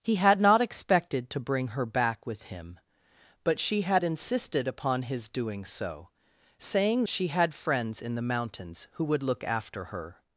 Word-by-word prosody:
He 225 - +2
had 200 +1 +6
not 210 +3 +8
expected 175 - +1
to 145 - -4
bring 130 0 -2
her 125 +3 -3
back 115 -1 0
with 110 -3 -8
him, 85 -1 -13 0.6
but 165 -1 +2
she 210 -1 +2
had 185 -2 +3
insisted 170 - -2
upon 130 0 -1
his 120 -3 -6
doing 110 -5 -5
so, 95 - -8 0.5
saying 215 +5 +2
she 185 -2 0
had 170 -1 +2
friends 120 -8 -2
in 120 0 -5
the 120 - -3
mountains 115 -8 -5
who 165 - -3
would 150 -2 0
look 130 -2 -2
after 115 -2 -4
her. - - -11
130 Hz, 175 wpm, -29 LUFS, 115-180 Hz, 0.6 s, not